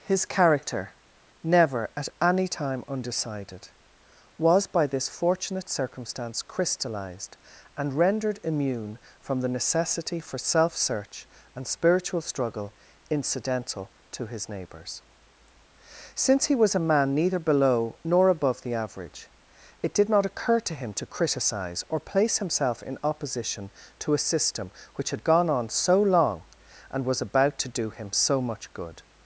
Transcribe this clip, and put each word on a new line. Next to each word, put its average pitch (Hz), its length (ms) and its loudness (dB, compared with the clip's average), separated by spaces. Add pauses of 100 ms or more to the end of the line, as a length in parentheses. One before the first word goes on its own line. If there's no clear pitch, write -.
His 190 220 0
character, 143 680 2 (500)
never 160 520 4
at 143 140 -6 (100)
any 185 280 2
time 135 400 -4
undecided, 113 800 -8 (640)
was 170 300 4
by 160 220 2
this 135 200 -2
fortunate 185 640 -2
circumstance 123 720 -6
crystallised 101 960 -6 (400)
and 139 160 -2
rendered 208 500 2
immune 131 540 -2 (220)
from 127 220 -2
the 127 80 0
necessity 160 680 -2
for 135 200 -8
self 165 360 2
search - 540 -6 (240)
and 131 140 -10
spiritual 180 540 2
struggle 110 520 -4 (380)
incidental 127 800 -4 (200)
to - 140 -6
his 107 240 -8
neighbours. 90 540 -10 (1120)
Since 269 300 4
he 285 100 2
was 226 180 4
a 170 140 0
man 143 260 4
neither 175 260 2
below 135 640 2
nor 180 260 4
above 151 340 0
the 123 100 -4
average, 104 560 -6 (540)
it 165 100 -2
did 202 160 4
not 202 160 4
occur 233 360 0
to - 120 -6
him 123 220 -6
to - 100 -6
criticise 101 840 -2
or 160 100 -2
place 208 400 0
himself 143 420 -2
in 131 220 -8
opposition 123 680 -4 (300)
to 151 160 2
a - 120 -2
system 113 440 -2 (240)
which - 160 -4
had 143 120 -6
gone 170 260 4
on 123 200 0
so 190 320 4
long 165 440 4 (440)
and 135 160 -4
was 127 160 0
about 135 380 2
to 131 100 -4
do 110 220 -2
him 104 200 -10
so 135 300 0
much 120 320 -6
good. 85 300 -10 (220)